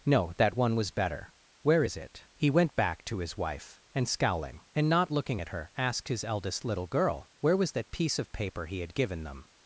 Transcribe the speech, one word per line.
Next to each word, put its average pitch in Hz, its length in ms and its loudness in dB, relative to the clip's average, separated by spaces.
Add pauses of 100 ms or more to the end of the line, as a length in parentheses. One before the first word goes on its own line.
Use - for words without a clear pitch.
"No, 98 320 4
that 104 200 4
one 120 180 2
was 110 140 0
better... 87 440 -4 (280)
where 156 220 6
is 113 160 0
it?" - 280 -14 (120)
He 147 120 2
went 156 280 2
back 92 280 0
to 104 140 -4
his 85 180 -4
wife, 80 440 -6 (120)
and 127 140 0
scowling, 85 540 -2 (140)
and 151 140 2
not 165 220 2
looking 139 300 -2
at 85 100 -6
her, 80 260 -8
asked 127 340 -4
his 120 140 -2
eldest 104 420 -4
little 98 200 -2
girl, 131 440 -2 (120)
where 165 160 4
was 190 140 0
that - 200 -4
piece - 280 -2
of 120 120 -6
paper 90 360 -4
he 90 140 -4
had 85 120 -6
given 92 300 -2
them? 67 260 -12 (160)